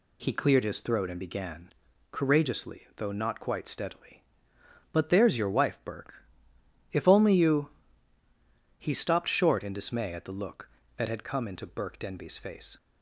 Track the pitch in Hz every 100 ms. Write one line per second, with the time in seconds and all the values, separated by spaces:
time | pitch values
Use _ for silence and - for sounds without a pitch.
0 | _ _ - 120 143 131 107 98 - 110
1 | 92 90 90 101 90 80 87 _ _ _
2 | _ - 135 147 151 - - - - -
3 | 101 101 110 107 - 104 - - 98 -
4 | - - _ _ _ _ - - _ 160
5 | - 180 233 120 101 107 139 - - -
6 | - - _ _ _ _ _ _ _ 147
7 | 180 202 214 185 160 151 143 _ _ _
8 | _ _ _ _ _ _ _ _ - 135
9 | - 170 - - 175 107 101 98 - 117
10 | 101 85 - 98 95 - - _ _ -
11 | 113 113 - 139 113 95 95 - 98 -
12 | 101 92 82 - 98 82 - - _ _